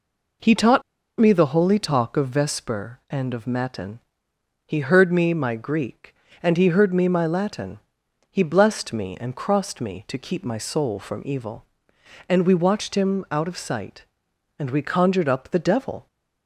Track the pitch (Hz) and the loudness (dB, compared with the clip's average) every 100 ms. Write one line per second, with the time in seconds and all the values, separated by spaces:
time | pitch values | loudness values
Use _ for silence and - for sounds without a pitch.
0 | _ _ _ _ 220 220 220 262 - _ | _ _ _ _ 2 4 4 2 0 _
1 | _ - 220 180 147 160 180 208 - 139 | _ 2 4 6 4 4 4 2 2 0
2 | 117 - 135 135 143 - - 107 107 123 | 0 -2 -2 -2 -2 -4 -6 -6 -8 -16
3 | _ 143 127 123 120 123 127 - 92 117 | _ -6 -4 -6 -4 -4 -4 -6 -12 -12
4 | _ _ _ _ _ _ _ 156 131 185 | _ _ _ _ _ _ _ -6 4 4
5 | 185 175 170 165 127 113 117 147 120 _ | 6 2 0 0 -2 -4 -4 -4 -4 _
6 | - _ _ - 175 165 185 170 208 180 | -20 _ _ -4 0 4 4 4 2 2
7 | 180 175 165 175 208 - 95 101 _ _ | 2 0 0 -2 -4 -8 -12 -12 _ _
8 | _ _ _ - 160 165 214 208 - 113 | _ _ _ -2 2 4 4 2 -6 -6
9 | 92 90 123 127 - 202 185 - 113 90 | -6 -8 -8 -8 0 0 0 -8 -8 -8
10 | - 131 - 180 127 110 - 160 139 101 | -10 -10 -6 -6 -4 -6 -4 -4 -2 -4
11 | - 107 - 139 110 117 _ _ _ _ | -8 -8 -6 -6 -8 -12 _ _ _ _
12 | _ - - 180 175 185 180 208 - 202 | _ -20 -2 2 4 2 2 0 -2 -2
13 | 190 196 - 151 170 175 - 123 92 - | 0 -2 -4 -4 -4 -8 -8 -8 -8 -16
14 | _ _ _ _ _ _ 139 143 131 - | _ _ _ _ _ _ -4 -4 -2 2
15 | 185 190 143 131 - 175 165 233 - 120 | 2 2 0 -2 -2 -2 2 0 -2 -12
16 | _ _ _ _ | _ _ _ _